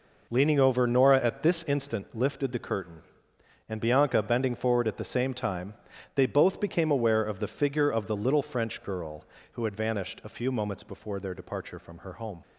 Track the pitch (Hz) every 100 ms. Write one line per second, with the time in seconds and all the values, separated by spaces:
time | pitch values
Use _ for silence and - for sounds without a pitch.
0 | _ _ _ 120 151 147 135 127 120 123
1 | 135 135 120 - 160 180 - 143 - 107
2 | 92 113 135 - 135 120 - 104 85 82
3 | - _ _ _ _ _ - 110 117 127
4 | 147 117 101 123 131 120 127 123 117 -
5 | 107 127 131 127 110 90 92 107 - -
6 | - - 131 143 175 - 208 - 156 139
7 | 117 110 107 98 101 - 147 147 147 113
8 | 101 104 113 147 - 123 113 - - 92
9 | 80 76 - - - - 110 101 110 110
10 | 92 - 110 - 123 127 104 98 - 98
11 | 107 98 95 90 - 101 - 87 - 85
12 | 95 87 110 87 -